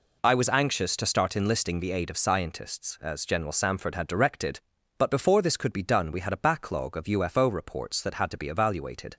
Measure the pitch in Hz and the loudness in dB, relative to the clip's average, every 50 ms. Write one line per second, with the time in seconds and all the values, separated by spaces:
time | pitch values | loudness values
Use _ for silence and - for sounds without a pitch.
0 | _ _ _ _ - 120 127 123 123 117 127 135 143 135 - - 92 - - - | _ _ _ _ 4 4 6 6 4 4 4 4 2 2 0 0 0 0 0 -2
1 | 113 - - 110 92 92 - 104 98 104 113 - - - 85 85 87 92 92 92 | -2 2 2 2 2 2 2 0 2 2 2 0 0 -2 -2 -2 -2 -2 -2 -2
2 | 85 78 85 - - 107 92 95 90 80 - - - - - - - - - - | -4 -2 -2 0 2 2 2 2 0 -2 -6 -10 -10 -10 -10 -8 -8 -10 -10 -6
3 | - 80 78 73 - - 92 85 80 73 76 - - 95 98 92 - 87 85 90 | -6 -6 -6 -6 -2 -2 -2 -2 -2 -2 0 0 2 2 0 0 -2 -4 -4 -4
4 | 85 - 87 95 127 147 - _ - 73 69 - _ _ _ _ _ _ _ _ | -4 -2 2 2 2 2 2 _ -4 -4 -4 -6 _ _ _ _ _ _ _ _
5 | 131 - 139 135 - 185 190 214 185 165 - - - 120 - 101 95 - 120 104 | 0 2 2 2 4 4 4 6 4 2 -2 0 -2 -2 -2 -2 0 2 2 2
6 | 85 78 76 90 92 101 95 - - 151 165 - - - 90 73 65 67 - 80 | 2 0 -4 -4 -4 -4 -4 0 0 0 0 0 -6 -6 -4 -4 -4 -4 -6 -8
7 | 85 101 104 98 90 87 - 131 131 127 101 82 - - - 67 60 - - - | -2 0 0 0 0 0 2 2 2 2 0 -2 -6 -6 -8 -8 -6 -4 -4 -4
8 | - 95 - - 101 80 - - 76 71 80 95 110 110 98 82 67 65 60 - | -4 -4 -2 -2 -2 -2 -2 -6 -6 -4 0 0 0 2 0 -2 -6 -8 -10 -10
9 | - - - | -12 -12 -12